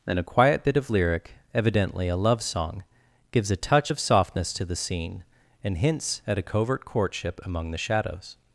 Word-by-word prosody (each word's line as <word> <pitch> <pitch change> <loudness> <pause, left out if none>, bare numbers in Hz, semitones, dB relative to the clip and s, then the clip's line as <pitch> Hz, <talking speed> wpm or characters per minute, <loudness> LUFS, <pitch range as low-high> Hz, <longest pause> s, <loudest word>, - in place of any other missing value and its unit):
Then 90 - -1
a 90 - 0
quiet 125 - +5
bit 140 0 +2
of 135 -5 +1
lyric, 85 -6 +1 0.2
evidently 105 -6 +1
a 90 - 0
love 115 +5 +3
song, 90 -2 -4 0.5
gives 110 -4 +2
a 100 - +2
touch 145 - +3
of 150 -2 -2
softness 95 -4 +3
to 100 - -4
the 90 0 -5
scene, 90 +2 -5 0.4
and 95 -4 -3
hints 155 +2 0
at 105 -1 0
a 100 - -2
covert 110 +5 -1
courtship - - -3
among 80 -3 -6
the 80 - -6
shadows. 95 -4 -3
100 Hz, 190 wpm, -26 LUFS, 90-115 Hz, 0.5 s, quiet